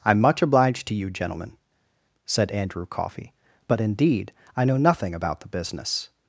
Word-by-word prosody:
"I'm 105 Hz, -1 st, +5 dB
much 150 Hz, +10 st, +5 dB
obliged 130 Hz, -6 st, +4 dB
to 110 Hz, -, -3 dB
you, 95 Hz, -2 st, -4 dB
gentlemen," 85 Hz, -3 st, -7 dB, 0.7 s
said -, -, +1 dB
Andrew 95 Hz, -3 st, -5 dB
Coffey, -, -, -8 dB, 0.3 s
"but 115 Hz, -1 st, +1 dB
indeed 110 Hz, -1 st, +1 dB, 0.2 s
I 125 Hz, -, +1 dB
know 130 Hz, 0 st, +3 dB
nothing 140 Hz, -, +3 dB
about 85 Hz, -, -4 dB
the -, -, -18 dB
business." -, -, -4 dB
110 Hz, 160 wpm, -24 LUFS, 95-130 Hz, 0.7 s, I'm